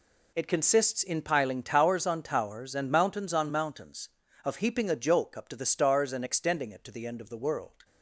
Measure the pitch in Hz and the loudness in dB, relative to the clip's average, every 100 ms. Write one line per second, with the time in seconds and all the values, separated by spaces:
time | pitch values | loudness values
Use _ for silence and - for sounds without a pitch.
0 | _ _ _ - 165 165 - 220 220 - | _ _ _ -8 -2 0 4 4 4 -2
1 | - 160 151 151 135 131 - 147 160 185 | -2 -4 2 2 2 -2 2 4 4 4
2 | 180 165 - 135 104 107 131 135 135 156 | 0 -4 0 0 0 -6 -8 -6 2 4
3 | 190 208 196 160 151 151 156 - 80 - | 4 0 -2 -2 0 -2 -4 -8 -16 -16
4 | - _ _ _ 143 - 226 233 208 135 | -16 _ _ _ -6 -2 -2 0 -2 -2
5 | 127 170 110 117 - 120 131 - 143 139 | 2 2 2 -10 -14 -6 -4 2 4 4
6 | 139 127 123 - 170 170 117 98 - 113 | 0 -4 -2 0 0 -2 -6 -10 -12 -10
7 | 117 117 107 113 139 135 90 _ - _ | -8 -10 -10 -6 -4 -4 -8 _ -20 _